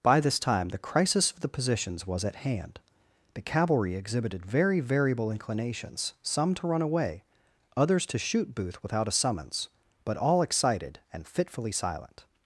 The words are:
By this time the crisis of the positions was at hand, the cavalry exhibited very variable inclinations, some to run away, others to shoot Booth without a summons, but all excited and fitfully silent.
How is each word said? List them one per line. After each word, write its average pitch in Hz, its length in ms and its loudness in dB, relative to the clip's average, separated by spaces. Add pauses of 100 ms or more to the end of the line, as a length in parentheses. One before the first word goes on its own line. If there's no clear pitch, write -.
By - 160 8
this 147 200 2
time 92 300 0
the 95 80 -8
crisis - 540 2
of - 100 -12
the 156 60 -2
positions 107 600 -2
was 92 180 -2
at 101 120 -4
hand, 98 420 -6 (560)
the 104 60 -6
cavalry 147 540 2
exhibited 98 500 -4
very 175 340 2
variable 127 520 2
inclinations, 110 920 -4
some 175 340 0
to 175 120 -4
run 165 140 2
away, 151 420 0 (540)
others 170 300 4
to - 100 -4
shoot - 380 0
Booth 92 260 -4
without 110 260 0
a 101 40 -2
summons, - 580 -2 (340)
but 110 140 -2
all 170 240 4
excited 113 580 0 (140)
and 82 140 -10
fitfully 120 440 -2
silent. - 540 -6 (200)